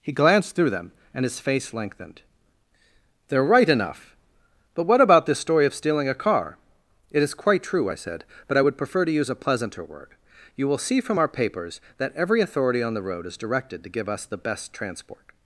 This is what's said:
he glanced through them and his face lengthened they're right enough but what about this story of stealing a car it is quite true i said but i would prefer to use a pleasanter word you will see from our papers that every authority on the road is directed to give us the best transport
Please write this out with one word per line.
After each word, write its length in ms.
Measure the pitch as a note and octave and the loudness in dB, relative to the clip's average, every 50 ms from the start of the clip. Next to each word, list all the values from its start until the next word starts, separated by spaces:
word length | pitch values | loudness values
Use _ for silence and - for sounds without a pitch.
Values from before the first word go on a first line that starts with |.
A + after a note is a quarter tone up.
he 100 | _ - | _ -6
glanced 440 | C#3 D#3 D3 D#3+ G3 G#3+ - - - | 0 4 4 6 6 4 2 0 -2
through 160 | - E3+ C#3 | 0 0 0
them 200 | G2 F2+ F2 F2+ _ _ _ _ - | 0 -4 -8 -10 _ _ _ _ -6
and 100 | C3 B2+ | -4 -4
his 160 | B2 - - | -4 -4 -4
face 340 | - C#3 C3+ C3 - - - | -4 -2 -2 -2 -4 -6 -8
lengthened 500 | A2+ G#2+ G2 - _ F2+ D#2+ D#2 - _ _ _ _ _ _ _ _ _ _ _ _ _ _ _ _ _ _ _ _ _ | -8 -8 -8 -10 _ -18 -18 -18 -20 _ _ _ _ _ _ _ _ _ _ _ _ _ _ _ _ _ _ _ _ _
they're 180 | _ C#3+ C3 C3+ | _ 0 0 4
right 240 | D3+ A3+ B3+ A#3+ D#3+ | 6 6 6 6 6
enough 460 | D3 A2+ G2 D#2 - - - - _ _ _ _ _ _ _ _ _ _ _ _ _ | 4 2 2 -2 -6 -14 -20 -20 _ _ _ _ _ _ _ _ _ _ _ _ _
but 120 | - E3+ | -4 2
what 160 | F3 A#3 B3+ | 2 4 6
about 240 | C4+ G3+ F3 - - | 8 8 8 6 6
this 140 | - C#3 - | 2 -2 -2
story 260 | - - D#3+ D#3 C#3+ | 0 2 2 4 4
of 100 | C3+ - | 2 0
stealing 340 | - - D3 D3+ D3 C#3 C3+ | -2 -2 -2 -2 0 -2 -2
a 60 | C3 | -4
car 420 | - - G#3+ G3+ A#2+ E2+ D2+ E2+ _ _ _ _ _ _ _ _ _ _ _ | -2 0 0 2 2 0 -4 -12 _ _ _ _ _ _ _ _ _ _ _
it 100 | - D3 | 0 0
is 120 | D3 C#3+ - | 0 0 -2
quite 280 | - - G3+ G3+ F3+ | -2 2 2 2 2
true 280 | - - - F3+ B2 | 0 -2 -2 -2 0
i 80 | F#2+ E2+ | -2 -4
said 280 | - - - E2+ D#2+ - _ - - - | -6 -8 -10 -10 -10 -12 _ -20 -20 -8
but 80 | - C3+ | 0 2
i 60 | C#3 | 4
would 180 | C#3 C#3+ C3+ - | 4 2 0 -2
prefer 280 | C#3+ - - F#3 F3+ | -8 -4 -2 -2 0
to 60 | E3 | 0
use 180 | D#3 D3+ C#3+ B2 | 0 -2 -2 -2
a 60 | B2 | -6
pleasanter 480 | - - C#3+ C3 A2+ A#2 G#2 - F2+ E2 | -4 -2 -2 0 0 -2 -6 -8 -12 -14
word 300 | D#2 D#2 D2 - _ - _ _ _ _ - - - _ | -14 -14 -18 -18 _ -20 _ _ _ _ -20 -20 -18 _
you 120 | - C3+ C#3 | -4 -2 0
will 100 | C#3+ C3 | 0 -2
see 220 | - - B3+ C4+ | -2 0 0 0
from 200 | B3 - A3 E3+ | 0 0 0 0
our 100 | D#3+ - | 0 0
papers 520 | - - A#2+ G#2 - F#2 E2+ E2+ - - _ - _ | 0 -2 -2 -2 -2 -6 -10 -10 -14 -16 _ -20 _
that 180 | _ C3+ C3+ - | _ -8 -8 -4
every 260 | D#3 F3 F3 A3 A#3 | -6 -2 0 2 0
authority 420 | G3 F3 - D3 C3 B2+ A#2+ B2 | 0 0 0 0 0 0 0 0
on 120 | A#2 A#2 A2+ | -2 -2 -4
the 80 | G#2+ | -4
road 240 | F#2 F#2+ F2+ E2+ E2+ | -6 -6 -8 -8 -8
is 100 | F2 - | -12 -12
directed 460 | - A2+ A2 B2 C3+ - - F#2 E2+ | -10 -6 -4 -4 -4 -4 -6 -16 -14
to 80 | - F#2 | -14 -8
give 180 | - A2+ G#2+ G2+ | -8 -6 -4 -4
us 180 | G#2 G2+ - | -6 -8 -8
the 120 | _ G#2+ F2+ | _ -12 -8
best 340 | _ A2+ G#2 - - - | _ -6 -6 -6 -10 -16
transport 600 | - - A2 G2 E2+ - - _ - _ _ - _ _ _ | -12 -10 -10 -10 -10 -12 -16 _ -20 _ _ -20 _ _ _